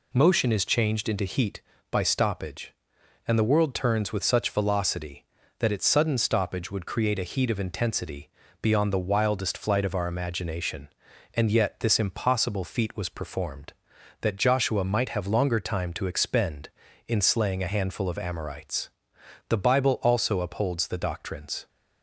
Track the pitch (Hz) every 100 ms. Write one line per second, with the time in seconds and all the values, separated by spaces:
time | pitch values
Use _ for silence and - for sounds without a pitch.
0 | _ 123 160 185 127 107 - - 107 110
1 | - 101 98 - 107 - _ _ _ 110
2 | 95 - 107 92 78 71 - _ _ _
3 | _ _ - 113 107 151 160 - 123 113
4 | 104 104 - 120 - - 104 101 95 85
5 | 76 71 _ _ _ _ 110 101 - 151
6 | 156 131 - 107 92 92 87 98 - -
7 | 110 101 90 - 123 101 92 - 120 -
8 | 78 71 - _ _ _ 110 107 104 95
9 | 92 101 107 101 95 - - 101 95 90
10 | 87 87 90 87 82 82 - 73 71 _
11 | _ - - - 113 110 107 _ 113 -
12 | 101 - - 127 - 101 90 - 110 -
13 | 92 - - - 85 69 71 _ _ -
14 | - _ 110 98 127 127 - 107 95 104
15 | 127 107 95 113 139 117 - 98 90 85
16 | 92 - - 123 92 73 76 _ - -
17 | - 110 - 117 104 95 90 104 95 -
18 | 95 90 90 85 76 71 - - - _
19 | _ _ - - _ 110 123 135 135 123
20 | 120 120 - 95 87 - 98 87 - 90
21 | 87 73 - 76 73 - - _ _ _